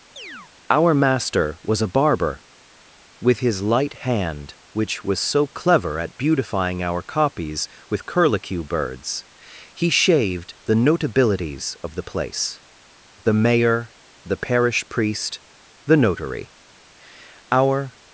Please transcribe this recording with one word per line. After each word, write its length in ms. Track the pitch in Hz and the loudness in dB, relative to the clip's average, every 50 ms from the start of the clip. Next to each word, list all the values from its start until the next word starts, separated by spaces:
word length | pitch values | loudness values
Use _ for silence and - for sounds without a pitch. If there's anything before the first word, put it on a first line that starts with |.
| _ - - - - - - - - - - - - _ | _ -20 -20 -18 -18 -16 -16 -18 -20 -20 -20 -20 -2 _
Our 260 | 123 147 165 170 156 | 2 4 4 4 4
master 680 | 139 139 135 131 123 - - - 98 80 76 78 - | 4 4 4 2 0 -2 0 0 0 0 0 -4 -6
was 180 | - - 110 98 | -4 -2 0 0
a 80 | 110 95 | 0 0
barber. 540 | - 135 143 156 131 92 87 76 69 - - - - - - - - - - - - - - - - - | 2 2 2 2 2 2 0 -4 -4 -6 -14 -20 -20 -20 -20 -20 -20 -20 -20 -20 -20 -20 -20 -20 -18 0
With 180 | - 123 120 - | 2 2 2 2
his 240 | 127 120 104 92 | 0 -2 -2 0
light 300 | 98 107 113 127 143 139 | 0 0 2 0 0 -2
hand, 600 | - - - 127 123 104 92 82 76 73 73 71 - - - - | -6 -8 -4 -2 0 0 0 -2 -4 -8 -12 -14 -18 -20 -20 -8
which 320 | - 107 110 104 - - - | -4 -4 -4 -4 -4 -6 -2
was 160 | 95 98 - | -2 -2 -2
so 260 | - - - 147 147 | -2 0 0 0 0
clever 500 | 143 - - - 180 180 135 90 80 73 | 0 -4 -2 2 2 2 4 2 -2 -4
at 200 | 80 82 - - | -4 -6 -8 -6
beautifying 680 | - 127 151 160 139 117 - - 95 92 90 90 90 | -4 0 0 0 0 -2 -2 -2 -2 0 0 -2 -2
our 200 | 90 87 87 87 | -4 -2 -2 -4
copies 680 | - - - 156 156 143 - - 82 76 78 76 - - - - - - | -6 -6 -2 -2 -2 -2 -2 -6 -6 -6 -6 -8 -8 -10 -12 -20 -8 -6
with 160 | 104 98 - | -6 -6 -6
curlicue 600 | - - 180 175 147 110 - - - 95 87 80 | -4 0 2 2 4 2 0 -2 -4 -6 -6 -4
birds, 600 | 73 85 78 71 64 65 65 - - - - - - - - - - - - - - - | -4 -2 -2 -2 -4 -6 -10 -10 -10 -10 -10 -12 -16 -20 -20 -20 -20 -20 -20 -20 -20 -6
he 160 | - 170 170 | -2 -2 0
shaved 640 | - - - 190 170 147 113 95 90 87 85 - - - - | 2 2 4 4 4 4 4 0 -2 -4 -8 -12 -20 -10 0
the 80 | - | 2
notabilities 1040 | 110 113 120 143 165 170 - 127 104 135 127 110 101 90 90 76 69 65 - - - - | 2 4 4 4 2 2 -2 0 2 2 4 4 2 0 -2 -6 -6 -8 -10 -10 -10 -10
of 120 | - 82 78 | -10 -8 -8
the 80 | 90 | -8
place: 580 | - - - 92 73 60 - - - - - - - - - - - - - - - - - - - | -10 -6 -6 -6 -6 -4 -6 -6 -6 -6 -8 -12 -20 -20 -20 -20 -20 -20 -20 -20 -20 -20 -20 -4 -2
the 80 | 113 | 0
mayor, 600 | 107 107 110 117 120 117 117 117 113 117 117 - - - - - - - - | 2 4 4 4 4 4 4 4 2 0 -2 -8 -18 -20 -20 -20 -20 -20 -4
the 120 | - 98 | -4 -4
parish 460 | - - - 123 123 120 120 113 - - - | -4 -2 -2 0 2 2 2 0 -2 -6 -4
priest, 500 | - - 110 107 107 - - - - - - - - - - - - - - | -2 -2 -2 0 -2 -4 -6 -8 -10 -12 -18 -20 -20 -20 -20 -20 -20 -14 2
the 120 | 135 156 | 2 4
notary. 580 | 156 123 101 85 - 80 67 64 53 50 - - - - - - - - - - - - - - - - - - - - - | 6 6 2 2 -2 -6 -8 -8 -8 -10 -14 -20 -20 -20 -20 -20 -20 -20 -20 -20 -20 -20 -20 -20 -20 -20 -20 -20 -20 -6 0
Our 440 | 127 127 135 135 135 139 139 131 - - - - | 2 2 4 2 2 0 -4 -8 -12 -20 -20 -20